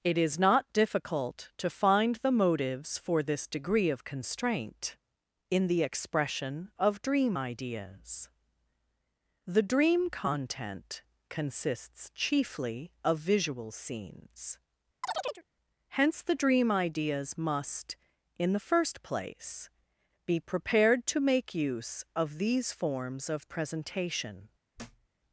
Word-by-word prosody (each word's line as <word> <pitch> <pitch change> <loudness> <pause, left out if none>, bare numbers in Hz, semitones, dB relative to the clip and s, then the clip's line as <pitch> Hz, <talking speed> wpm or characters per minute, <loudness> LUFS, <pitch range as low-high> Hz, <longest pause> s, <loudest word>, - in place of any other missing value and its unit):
It 175 -1 +2
is 165 -1 +2
not 195 +8 +7
difficult 175 - 0
to 180 - -1
find 205 +6 +4
the 265 +4 +1
motives 160 - +2
for 165 -3 +1
this 150 -2 -2
degree 175 +4 +1
of 135 - -6
constraint 145 - -4 0.5
in 185 0 +4
the 175 -2 +3
expression 150 +4 -2
of 205 +1 +2
dream 265 -7 +2
ideas. 115 - -7 1.2
The 210 +5 +4
dream 325 - +4
content 130 - -5 0.3
consists 145 -4 -5
chiefly 155 - -1
of 165 -1 +3
visual 150 - 0
scenes; 110 -5 -10 1.3
hence 285 +4 +2
the 345 - +2
dream 255 -4 +4
ideas 155 -6 -1
must, 150 -4 -3 0.4
in 175 +2 +1
the 205 - -1
first 340 -1 +2
place, - - -7 0.6
be 170 -2 +1
prepared 220 - +4
to 305 - +2
make 260 -3 +2
use 135 -9 -3
of 160 -1 -2
these 240 +5 +1
forms 135 -3 -4
of 155 -2 -4
presentation. 155 - -4
165 Hz, 110 wpm, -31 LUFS, 140-215 Hz, 1.3 s, not